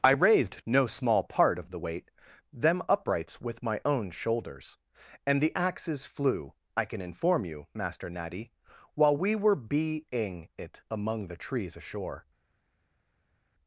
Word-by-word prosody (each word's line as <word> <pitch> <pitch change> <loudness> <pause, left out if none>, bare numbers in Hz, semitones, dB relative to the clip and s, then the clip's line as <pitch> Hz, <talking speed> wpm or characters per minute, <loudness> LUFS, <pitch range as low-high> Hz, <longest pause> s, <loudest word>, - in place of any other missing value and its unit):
I 130 - +10
raised 140 - +5
no 130 +3 +4
small - - +2
part - - +4
of 90 0 -10
the 90 - -7
weight 85 0 -6 0.4
them 165 +8 +3
uprights 145 - +1
with 115 0 -6
my 110 -3 -2
own 130 -10 +1
shoulders, 110 - -4 0.5
and 140 0 +4
the 155 - +3
axes 175 -5 -1
flew, 135 - -1 0.2
I - - +2
can - - -7
inform 110 - +1
you, 75 -4 -9
Master - - -5
Natty, 90 +6 -7 0.4
while 150 -1 +6
we 195 +8 +1
were 210 -1 +4
bee 155 +5 -2
ing 95 -9 -3
it - - -12
among 110 -1 -3
the 85 0 -10
trees 100 - -4
ashore. - - -8
115 Hz, 150 wpm, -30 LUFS, 90-150 Hz, 0.5 s, I